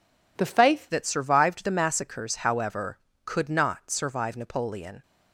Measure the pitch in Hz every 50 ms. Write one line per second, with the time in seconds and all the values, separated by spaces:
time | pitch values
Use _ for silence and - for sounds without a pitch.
0 | _ _ _ _ _ _ _ - 196 - - - 240 277 311 294 - _ 170 151
1 | - - - 151 135 139 143 139 151 175 175 - - 202 185 175 165 160 - -
2 | 143 - - 123 113 110 - - - 120 117 117 113 107 - 101 101 92 - _
3 | _ _ _ _ _ - - 170 160 143 156 160 151 123 90 - _ - - -
4 | 156 139 127 131 117 113 110 120 117 _ - 135 120 113 101 101 82 90 101 131
5 | _ _ _ _ _ _